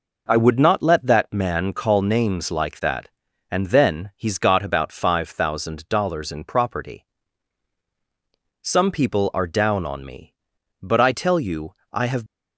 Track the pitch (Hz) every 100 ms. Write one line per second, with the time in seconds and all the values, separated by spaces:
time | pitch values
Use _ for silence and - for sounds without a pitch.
0 | _ _ - 117 117 117 156 190 156 170
1 | 127 113 - 104 92 82 95 92 113 104
2 | 98 113 113 92 - 80 76 - 78 62
3 | - _ _ _ _ 92 92 127 127 78
4 | 98 _ 110 95 101 95 98 82 76 -
5 | 92 85 80 - 80 76 - 78 - 107
6 | 101 80 78 76 78 127 120 78 - 58
7 | _ _ _ _ _ _ _ _ _ _
8 | _ _ _ _ _ _ - 180 190 175
9 | 123 101 98 - 90 104 107 101 78 69
10 | 67 64 85 _ _ _ _ _ 92 113
11 | 127 123 180 175 107 80 78 _ _ -
12 | 120 127 110 _ _